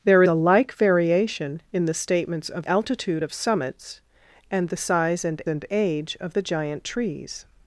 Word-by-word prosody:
There 190 -2 +8
a 170 - +5
like 185 +10 +5
variation 175 -4 +2
in 180 -2 +1
the 160 -1 0
statements 170 -2 -2
of 175 -2 -8
altitude 190 -4 -1
of 155 -2 -4
summits, 190 - -3 0.5
and 185 -3 -1
the 185 - -5
size 170 0 0
and 160 -2 -3
and 155 -2 -3
age 165 -7 -1
of 180 -3 -9
the 200 - +1
giant 155 -5 -4
trees. 225 -10 -6
175 Hz, 165 wpm, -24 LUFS, 160-190 Hz, 0.5 s, There